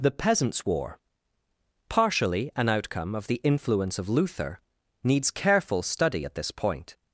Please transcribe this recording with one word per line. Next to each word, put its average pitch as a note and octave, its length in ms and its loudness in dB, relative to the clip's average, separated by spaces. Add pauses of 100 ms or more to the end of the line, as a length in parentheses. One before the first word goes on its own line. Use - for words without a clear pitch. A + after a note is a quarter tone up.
The C#3 80 4
Peasants' F3+ 560 0
War, C#2+ 320 -2 (880)
partially B2+ 680 2
an A#2 140 2
outcome G2+ 440 -2
of G#2+ 140 -6
the A#2+ 160 -2
influence G#2+ 560 2
of F#2 100 -6
Luther, A#2 500 -2 (440)
needs C3+ 260 2
careful F#3 540 2
study F#2+ 420 -2
at - 120 -10
this D#2 160 -6
point. E2+ 440 -6 (180)